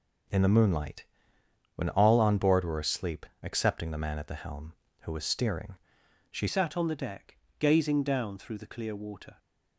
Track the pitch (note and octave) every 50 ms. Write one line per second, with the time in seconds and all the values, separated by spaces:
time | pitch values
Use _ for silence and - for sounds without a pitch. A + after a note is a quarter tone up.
0 | _ _ _ _ _ _ - F#2+ F#2+ F#2+ G#2 A2+ A2+ G2+ E2+ D2+ D2+ - - -
1 | - _ _ _ _ _ _ _ _ _ _ _ _ _ _ - E2 F2 - F#2+
2 | G#2 G#2+ A#2 A#2+ A2 G#2+ G#2 G2 F#2+ F#2+ F#2+ F#2 F2 E2+ D#2+ D#2 D2+ - - -
3 | - F2 D#2+ - - - _ _ - E2+ - - - A2 - - F2 E2 D#2 D2+
4 | D#2 D2+ D2+ D2+ D2 - D2+ - - D#2 D2 D2 D2+ D#2+ - _ _ _ _ _
5 | - - D#2+ D#2 - - - - B2+ A2 F2+ D#2 - - F#2+ _ _ _ _ _
6 | _ _ _ _ _ _ - - G#2+ F#2+ - G3 F3+ D#3 - F3 E3+ D#3+ D#3+ D3
7 | C#3+ A2 G2 - _ - _ _ _ _ _ _ - D3 D#3 E3 D3 D3 D3 C#3+
8 | C#3 C#3+ C#3 C3 A#2 G#2 G2 G2 - - A2 G2+ G#2+ - - - A2+ A2 G#2+ G2+
9 | G#2 G#2 G#2 - - - - _ _ _ _ _ _ _ _